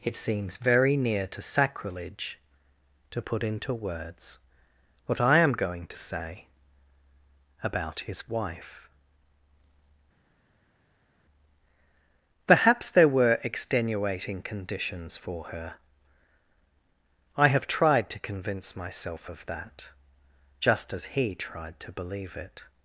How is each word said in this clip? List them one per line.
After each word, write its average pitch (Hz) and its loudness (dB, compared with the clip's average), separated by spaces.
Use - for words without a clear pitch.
It 110 -2
seems 104 -2
very 127 4
near 110 2
to - -8
sacrilege 95 -2
to 120 -4
put 110 -2
into 110 -2
words 87 -6
what 120 -2
I 135 6
am 151 6
going 87 -4
to - -10
say 82 -6
about 90 -4
his - -8
wife. 104 -8
Perhaps 226 6
there 165 8
were 123 4
extenuating 101 -2
conditions 92 -8
for 85 -8
her. 82 -10
I 147 8
have 135 2
tried 143 4
to - -8
convince 98 -6
myself 90 -8
of 82 -14
that, - -10
just - 2
as - -8
he 113 0
tried 80 -10
to - -12
believe 92 -8
it. 85 -14